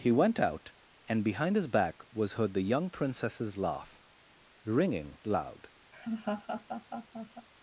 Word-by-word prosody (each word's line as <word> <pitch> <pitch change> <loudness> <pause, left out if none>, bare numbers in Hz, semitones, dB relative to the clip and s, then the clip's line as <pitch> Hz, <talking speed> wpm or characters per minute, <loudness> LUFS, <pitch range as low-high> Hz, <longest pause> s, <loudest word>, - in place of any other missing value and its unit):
He 120 - +5
went 210 - +6
out - - +1 0.4
and 110 -1 +2
behind 150 - +2
his 210 -6 +3
back 120 - +2
was 110 -2 -1
heard 110 -4 0
the 95 - +3
young 135 - +2
princess's 120 - -2
laugh, 95 -1 -4 0.6
ringing 110 - +1
loud. - - -2
115 Hz, 120 wpm, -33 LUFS, 105-150 Hz, 0.6 s, went